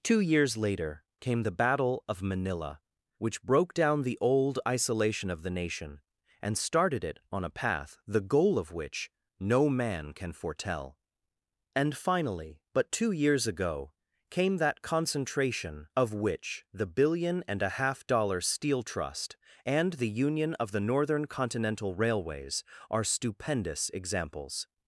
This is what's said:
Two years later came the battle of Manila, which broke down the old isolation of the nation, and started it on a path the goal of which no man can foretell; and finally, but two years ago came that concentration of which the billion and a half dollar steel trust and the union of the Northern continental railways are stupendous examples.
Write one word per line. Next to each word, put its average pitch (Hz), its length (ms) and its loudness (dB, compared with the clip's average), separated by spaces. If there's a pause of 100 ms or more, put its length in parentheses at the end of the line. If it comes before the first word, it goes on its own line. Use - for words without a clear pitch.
Two 226 160 6
years 151 380 4
later 85 460 -2 (160)
came 117 240 0
the 95 140 -2
battle 127 500 2
of 95 160 -4
Manila, 92 560 -2 (400)
which 110 240 -4
broke 143 320 2
down 151 260 4
the 123 180 -2
old 135 380 4 (100)
isolation 110 640 2
of 82 140 -4
the 90 80 -2
nation, 85 500 -6 (400)
and 107 160 -2
started 160 460 0
it 80 160 -6 (120)
on 95 120 -2
a 82 80 -4
path 80 560 -4
the 104 140 2
goal 147 360 4
of 82 140 -2
which 80 400 -6 (280)
no 123 300 4
man 101 440 -2
can 85 200 -8
foretell; 78 640 -6 (760)
and 143 200 2
finally, 101 680 -2 (100)
but - 180 2
two 226 200 0
years 147 340 4
ago 82 460 -2 (400)
came 190 260 2
that 156 240 0
concentration 135 1040 -2 (100)
of 117 200 2
which 104 580 -2
the 98 140 -2
billion 170 600 2
and 98 140 -2
a 95 160 -2
half 135 300 -2
dollar 104 340 2
steel 139 400 0
trust - 560 -6 (280)
and 165 280 2
the 120 220 -2
union 156 460 2
of 107 100 -2
the 101 160 0
Northern 147 400 2
continental 110 680 -2
railways 85 720 -2 (260)
are 110 140 0
stupendous 104 880 -2
examples. 87 720 -6 (240)